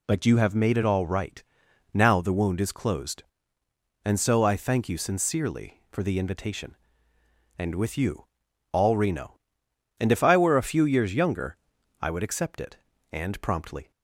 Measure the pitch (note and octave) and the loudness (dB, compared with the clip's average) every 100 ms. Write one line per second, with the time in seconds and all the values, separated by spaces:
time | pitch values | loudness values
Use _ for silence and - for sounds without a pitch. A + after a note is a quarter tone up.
0 | - G2+ A#2 A#2 G#2+ G#2+ A2 A#2 G#2+ G2 | 0 2 4 4 4 2 2 2 2 0
1 | E2+ F#2+ F2+ - _ _ _ _ _ G2 | 0 -2 -4 -12 _ _ _ _ _ 4
2 | A2+ F#2+ F2+ F#2 G#2 F2+ G2 - A#2 D#2 | 6 6 2 0 0 0 -4 -2 -4 -4
3 | B1+ - _ _ _ _ _ _ _ _ | -6 -12 _ _ _ _ _ _ _ _
4 | G#2 G#2 - A#2 G#2 G2+ - B2+ A#2 B2+ | -2 0 2 2 2 0 0 -2 -2 -6
5 | - F#2+ - E3 C3+ B1 G#1 _ _ - | -6 -4 -4 -2 -4 -6 -14 _ _ -6
6 | G2 F#2 F#2 F#2+ G#2+ G2+ - - _ _ | -2 -2 -4 -6 -8 -10 -14 -18 _ _
7 | _ _ _ _ _ - F2 F2 A2 - | _ _ _ _ _ -8 -6 -2 -4 -2
8 | A#2+ - _ _ _ _ _ F2 G#2 A2 | -2 -4 _ _ _ _ _ 2 2 2
9 | G#2 D#2 C2 _ _ _ _ _ _ _ | 0 -2 -10 _ _ _ _ _ _ _
10 | A2+ A#2 D3 F3+ F3 C#3 - D#3+ D3+ C3 | 0 2 4 6 4 2 0 0 2 2
11 | G#2 A2 F3 F2+ C2 - _ _ _ _ | 0 -2 -2 -2 -8 -12 _ _ _ _
12 | D2+ E2+ G#2 - E3 - - - _ _ | -6 -4 -6 -6 -6 -6 -14 -14 _ _
13 | _ D#2+ F2 G#2 - E2+ - D2 - _ | _ -8 -8 -6 -4 -4 -6 -14 -14 _